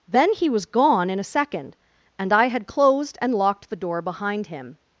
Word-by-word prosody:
Then 270 - +4
he 355 -6 -1
was 215 -8 -1
gone 225 - +3
in 190 +1 -3
a - - -4
second, 290 +6 -4 0.4
and 195 +1 -2
I 225 +4 +6
had 250 -5 -5
closed 280 0 +2
and 245 +1 0
locked 200 -1 -1
the 220 - -7
door 170 -4 -5
behind 205 +4 -5
him. 135 -3 -14
210 Hz, 205 wpm, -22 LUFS, 190-270 Hz, 0.4 s, I